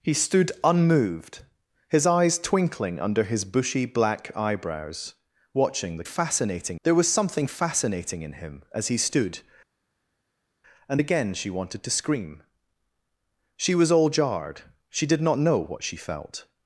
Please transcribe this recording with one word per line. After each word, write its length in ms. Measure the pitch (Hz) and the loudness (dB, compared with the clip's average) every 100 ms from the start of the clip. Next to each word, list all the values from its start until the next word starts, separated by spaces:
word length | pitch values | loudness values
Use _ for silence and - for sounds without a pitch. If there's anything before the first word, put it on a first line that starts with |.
He 120 | - | 0
stood 380 | 147 - 190 180 - | 0 2 2 2 2
unmoved, 800 | 151 175 170 160 104 82 - - - _ _ _ _ | 2 4 6 4 2 -2 -10 -20 -20 _ _ _ _
his 180 | 156 165 | 4 4
eyes 320 | 175 175 170 | 4 4 2
twinkling 600 | - 190 175 - 98 87 | 0 2 2 0 -4 -2
under 240 | 101 104 | 0 0
his 220 | 101 113 | 2 -2
bushy 400 | 95 120 123 135 | 0 -2 0 -2
black 500 | 123 120 107 107 - | 0 2 2 0 -6
eyebrows, 800 | - 107 104 90 78 78 82 - _ _ _ _ | -4 -2 -2 -4 -6 -8 -12 -14 _ _ _ _
watching 440 | 135 135 - 90 82 | 0 0 0 -6 -8
the 60 | |
fascinating. 760 | 85 - 170 - 107 87 - 85 | -6 -4 -2 -2 -2 -4 -8 -2
There 120 | 165 | 2
was 180 | 170 170 | 4 4
something 340 | - 196 - 139 | 0 0 -2 -4
fascinating 760 | - 170 - 120 92 - 87 | -2 -2 0 -2 -4 -6 -10
in 120 | 80 | -10
him, 280 | 73 82 73 _ | -12 -14 -14 _
as 140 | - - | -6 -4
he 100 | 120 | -2
stood, 440 | - 147 98 - _ _ _ _ _ _ _ _ _ _ _ _ _ _ - | 0 0 -2 -6 _ _ _ _ _ _ _ _ _ _ _ _ _ _ -2
and 140 | 139 | -2
again 340 | 147 170 107 | 2 0 0
she 160 | 92 101 | -4 -6
wanted 340 | 92 92 - | -6 -6 -8
to 80 | - | -6
scream. 520 | - - 143 85 76 _ _ _ _ _ _ _ _ _ _ _ | -4 -2 -4 -4 -14 _ _ _ _ _ _ _ _ _ _ _
She 200 | _ - | _ 0
was 160 | 175 165 | 4 6
all 180 | 170 156 | 6 4
jarred, 540 | 151 139 95 76 78 - _ _ | 2 0 -2 -6 -14 -20 _ _
she 180 | - 151 | -4 0
did 140 | 160 | 2
not 180 | 165 135 | 2 2
know 200 | 156 127 | 2 2
what 240 | 76 - | -2 -8
she 120 | - | -8
felt. 520 | 87 - 76 - - - _ | -10 -8 -8 -10 -16 -18 _